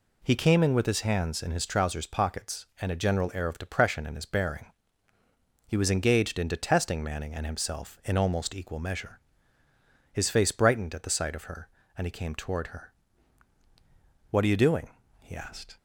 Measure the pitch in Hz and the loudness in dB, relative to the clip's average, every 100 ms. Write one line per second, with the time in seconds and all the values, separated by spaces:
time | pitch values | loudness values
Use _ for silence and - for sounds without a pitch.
0 | _ _ - 120 160 170 160 123 113 107 | _ _ 0 4 6 6 6 4 2 0
1 | 110 104 82 78 - 87 - 107 92 87 | 0 0 0 -4 -4 -4 -2 0 0 -2
2 | - - 95 - - - - - 98 87 | -6 0 0 -2 -10 -12 -12 -6 -4 0
3 | 101 98 90 92 85 80 - - 117 - | 2 2 0 -2 -4 -6 -6 2 2 0
4 | 76 78 - 101 90 73 - _ _ _ | -8 -10 -4 -2 -2 -4 -16 _ _ _
5 | _ _ _ _ _ _ _ 104 98 95 | _ _ _ _ _ _ _ 0 2 4
6 | 117 117 104 - 85 82 - 165 - 80 | 4 4 2 -2 -4 -4 0 0 2 -4
7 | 76 76 76 80 78 78 - 78 78 - | -4 -6 -8 -6 -6 -4 -6 -8 -10 -10
8 | - 95 95 85 - 98 87 80 87 95 | 0 2 2 0 -4 -8 -10 -8 -6 -6
9 | - - _ _ _ _ _ _ _ _ | -8 -18 _ _ _ _ _ _ _ _
10 | _ - 95 113 98 - 113 120 87 80 | _ -2 2 4 2 4 4 4 -4 -8
11 | - - 80 78 - 85 - _ _ - | -6 -4 -4 -6 -12 -14 -14 _ _ -6
12 | - - 85 76 - 90 82 - - _ | -6 -4 -6 -6 -4 -4 -4 -12 -18 _
13 | _ _ _ _ _ _ _ _ _ _ | _ _ _ _ _ _ _ _ _ _
14 | _ _ _ 104 104 101 139 160 - _ | _ _ _ 2 4 4 4 4 -6 _
15 | _ _ - - - - - - | _ _ -16 -14 -12 -16 -18 -20